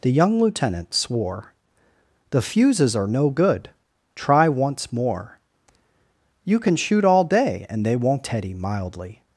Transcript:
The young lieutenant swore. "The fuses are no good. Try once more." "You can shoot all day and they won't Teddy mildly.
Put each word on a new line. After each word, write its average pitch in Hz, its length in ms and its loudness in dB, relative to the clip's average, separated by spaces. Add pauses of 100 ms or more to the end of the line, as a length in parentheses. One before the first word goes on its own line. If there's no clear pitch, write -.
The 127 100 0
young 190 300 2
lieutenant 120 540 -2
swore. 98 580 -6 (760)
"The 131 100 2
fuses 202 540 2
are 101 100 0
no 131 240 0
good. 143 400 0 (460)
Try 151 340 4
once 139 420 -2
more." 120 480 -4 (1040)
"You 208 160 0
can 196 160 2
shoot 208 300 0
all 185 180 6
day 160 460 -2
and 107 160 -4
they 113 100 2
won't 127 280 0
Teddy 98 300 -6
mildly. 92 680 -8 (160)